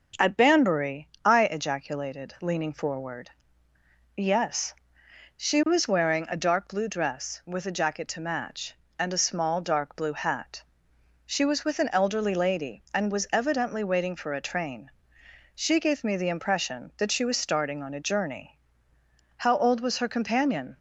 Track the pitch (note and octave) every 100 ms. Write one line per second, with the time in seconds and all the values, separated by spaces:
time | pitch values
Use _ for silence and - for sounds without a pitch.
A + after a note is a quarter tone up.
0 | _ - F#3+ G3+ B3+ D#4 A3 D3+ C#3+ C#3
1 | D3+ _ G3+ A#3 A3 D#3+ D3+ C#3 - C#3+
2 | C#3 C3+ C3 - F3 E3+ D#3 D3 D3+ C3+
3 | C3 B2 B2+ _ _ _ _ _ _ _
4 | _ - G3 G3+ A#3 - - - _ _
5 | _ - - _ - D4 D#4 E4+ D#4+ F#3
6 | E3 D#3+ E3 E3+ F3 F3+ - G3 A3 F3
7 | D3+ C3 - - - F3+ F#3+ F3 D#3 D3+
8 | D#3 - E3 D#3+ A#2 - - - _ -
9 | F3+ F#3 F#3+ F3 D#3+ E3+ F3 D3+ D3 -
10 | D#3 D3 E3+ C3 - - _ _ _ _
11 | _ _ - - C#4+ C#4+ D4+ D4 D4 F#3
12 | G3 A3 G#3 F3+ F3+ F3+ C#3 G2+ _ G3
13 | G#3 G3+ G3 A3 B3+ C4+ A#3+ A3 G3+ F3+
14 | F3+ F3 D3+ C#3 - F3+ D#3+ A#2+ C#3 _
15 | _ - - - - - - D#4+ D#4 C#4+
16 | A3 F#3+ F3+ E3+ - F#3+ - B2 - -
17 | G#3 - B3 B3 - D3+ C#3+ D3 C#3 C#3+
18 | - G3+ E3 A2+ - _ _ _ _ _
19 | _ _ _ - A#3+ B3 A#3+ B3 B3 -
20 | A#3+ A#3+ G#3 A#3 C#4+ E3 B2+ -